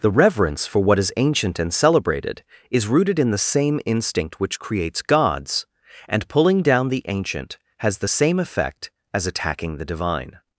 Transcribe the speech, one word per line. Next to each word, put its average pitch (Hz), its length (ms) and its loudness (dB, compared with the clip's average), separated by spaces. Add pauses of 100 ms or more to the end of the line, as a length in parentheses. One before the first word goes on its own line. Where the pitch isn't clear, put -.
The 107 100 4
reverence 104 540 2
for - 180 0
what 98 140 6
is 95 180 -2
ancient 127 440 0
and 85 120 -2
celebrated 120 720 0 (300)
is 117 160 0
rooted 175 320 2
in 127 100 2
the 104 80 0
same 147 480 0
instinct 110 540 -2
which 95 200 -4
creates 85 440 -4
gods; 92 640 0 (420)
and 104 180 -2
pulling 180 360 4
down 131 260 2
the 127 180 -4
ancient 95 520 -6 (200)
has 107 200 0
the 98 80 -2
same 165 340 0
effect - 520 -6 (220)
as 92 140 -2
attacking 82 480 -4
the 76 80 -8
divine. 80 560 -6 (180)